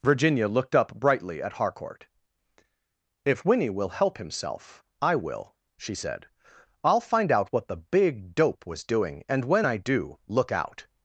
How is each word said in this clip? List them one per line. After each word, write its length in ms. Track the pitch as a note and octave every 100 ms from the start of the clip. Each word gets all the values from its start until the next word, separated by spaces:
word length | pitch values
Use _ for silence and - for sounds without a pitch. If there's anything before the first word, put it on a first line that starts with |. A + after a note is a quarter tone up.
Virginia 440 | B2+ C#3 D#3 C#3 G#2+
looked 260 | A2+ B2+
up 200 | D3 A2+
brightly 480 | G#2+ C#3 C3+ F2+ D#2
at 100 | F2+
Harcourt. 540 | - G#2 - - - - _ _ _ _ _ _ _ _ _ _ _
"If 220 | C#3+ C3+
Winnie 240 | F3 B3 C3
will 200 | G2 F#2+
help 280 | - G3 -
himself, 680 | E2 - D2+ - - - _ _
I 160 | D#3 D#3
will," 380 | D#2+ A1 - _ _ _
she 180 | -
said. 320 | F#2+ D#2+ G1+ - _ _ - _ _
"I'll 160 | D3+ A3
find 300 | - A3+ G3
out 180 | A2+ G2
what 160 | A#2+ -
the 100 | F2
big 580 | - F#3+ F#3+ A#2 F#2
dope 300 | F2 D3+ -
was 200 | - D#2+
doing 400 | - A2+ F2 C#2+ -
and 160 | C3
when 220 | B2 G3+
I 140 | D#3+ A2
do 400 | A2 C3 - - -
look 240 | A2+ B2
out!" 340 | F#2+ - - - _